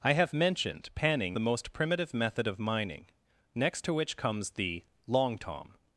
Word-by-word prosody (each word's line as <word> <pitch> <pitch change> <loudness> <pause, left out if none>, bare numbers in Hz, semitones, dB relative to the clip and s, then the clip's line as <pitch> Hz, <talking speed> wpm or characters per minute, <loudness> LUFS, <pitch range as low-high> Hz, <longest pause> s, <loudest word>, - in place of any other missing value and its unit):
I 140 - +7
have 175 +1 +4
mentioned 175 +4 +1
panning 150 -13 +2
the 110 - -1
most 120 +1 0
primitive 170 0 0
method 115 0 0
of 100 -3 -2
mining, 110 -3 -2 0.5
next - - 0
to 170 - 0
which 155 -1 0
comes 105 -3 -2
the 85 -3 -3 0.2
"Long 130 -1 +3
Tom." - - -11
120 Hz, 170 wpm, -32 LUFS, 110-155 Hz, 0.5 s, I